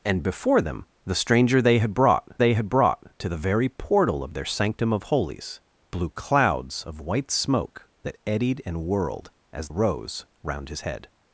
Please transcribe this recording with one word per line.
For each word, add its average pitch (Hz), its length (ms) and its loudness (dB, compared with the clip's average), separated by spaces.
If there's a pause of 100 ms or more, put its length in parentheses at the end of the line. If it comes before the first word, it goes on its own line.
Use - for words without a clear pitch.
And 95 200 0
before 233 380 2
them 69 240 -8 (200)
the 92 100 -2
stranger 123 460 4
they 120 180 6
had 107 140 0
brought 123 440 4
they 120 180 4
had 107 140 0
brought 123 360 2 (140)
to - 100 -4
the 85 80 -2
very 98 300 2
portal 127 560 0
of - 100 -10
their - 120 -6
sanctum 110 480 0
of 101 100 -2
holies 82 560 -4 (320)
blew 87 180 -2
clouds 80 760 0
of 76 180 -12
white 101 300 -4
smoke - 580 -2 (140)
that - 220 -8
eddied 120 400 -2
and 85 180 -6
whirled 82 480 -2 (200)
as 71 180 -10
rose 78 580 -4 (160)
round 71 280 -6
his 76 120 -10
head. - 280 -8 (240)